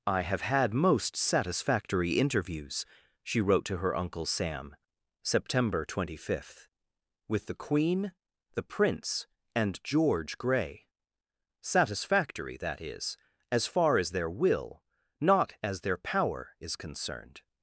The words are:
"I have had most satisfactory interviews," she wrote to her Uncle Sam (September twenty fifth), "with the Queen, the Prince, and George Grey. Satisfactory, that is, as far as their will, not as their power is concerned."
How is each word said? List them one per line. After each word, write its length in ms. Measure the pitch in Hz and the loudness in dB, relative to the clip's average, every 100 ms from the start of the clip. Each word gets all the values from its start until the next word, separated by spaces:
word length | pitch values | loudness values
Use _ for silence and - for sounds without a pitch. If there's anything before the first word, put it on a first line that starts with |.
| - | 0
"I 140 | 95 | 0
have 200 | 85 98 | 0 -2
had 320 | - 135 120 | 0 2 2
most 420 | 117 185 127 - | 2 4 4 2
satisfactory 1000 | - - 151 90 87 - 113 - 92 87 85 | 2 2 2 0 -2 0 0 0 0 2 2
interviews," 720 | 135 113 87 78 71 - - - _ _ | 2 0 -2 -8 -2 -4 -4 -16 _ _
she 180 | - 117 | -2 0
wrote 280 | 98 95 | 4 4
to 140 | - 90 | 2 -2
her 180 | 90 69 | 0 0
Uncle 280 | 87 82 80 | -4 -4 -2
Sam 500 | - 85 71 71 - _ _ _ _ | -2 -2 -6 -10 -18 _ _ _ _
(September 640 | - 110 - 131 117 90 | 0 0 0 0 2 0
twenty 380 | 76 - 87 78 | -2 -4 -4 -6
fifth), 460 | - 82 - - - _ _ _ _ _ - | -4 -6 -6 -20 -20 _ _ _ _ _ -4
"with 200 | 107 - | -4 -4
the 80 | |
Queen, 580 | 90 - 147 160 185 196 _ _ _ _ | -10 -2 0 2 0 -4 _ _ _ _
the 100 | - | -8
Prince, 640 | - - 202 85 - - - _ _ 117 | -8 0 0 0 -4 -6 -8 _ _ 0
and 260 | 104 90 | 0 -2
George 560 | - 147 156 90 78 - | 0 2 4 2 -2 -6
Grey. 480 | 123 131 78 - _ _ _ _ _ _ _ _ | -2 0 -2 -8 _ _ _ _ _ _ _ _
Satisfactory, 960 | - 185 135 101 - 196 170 - 67 64 | 0 2 2 0 0 0 0 -6 -8 -6
that 220 | 85 73 | -6 -6
is, 360 | 80 53 - - _ _ _ | -8 -6 -8 -8 _ _ _
as 160 | 120 - | 0 2
far 320 | 185 160 117 | 2 4 4
as 140 | 90 | 2
their 180 | 92 82 | -2 -2
will, 540 | 98 180 90 60 - _ _ _ _ | 0 2 2 -2 -14 _ _ _ _
not 380 | 156 196 143 - | 2 2 2 -4
as 160 | 107 95 | -6 -4
their 160 | 101 92 | -2 -2
power 580 | - 196 139 69 62 _ | -2 0 0 -2 -10 _
is 160 | 82 - | -8 -6
concerned." 640 | 82 69 - 64 52 - _ _ | -6 -6 -6 -8 -12 -20 _ _